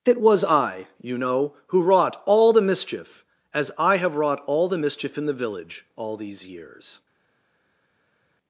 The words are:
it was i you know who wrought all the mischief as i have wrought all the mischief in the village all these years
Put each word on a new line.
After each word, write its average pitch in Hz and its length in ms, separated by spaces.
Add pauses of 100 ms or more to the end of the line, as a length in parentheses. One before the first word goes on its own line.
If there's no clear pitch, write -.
it 240 160
was 208 240
i 117 440 (120)
you 123 160
know 127 380 (140)
who 180 160
wrought 175 420
all 220 280
the 220 80
mischief 175 640 (300)
as 143 240
i 185 200
have 175 180
wrought 147 320
all 156 200
the 185 120
mischief 143 400
in 147 80
the 147 80
village 104 500 (100)
all 110 220
these 101 300
years 82 540 (1500)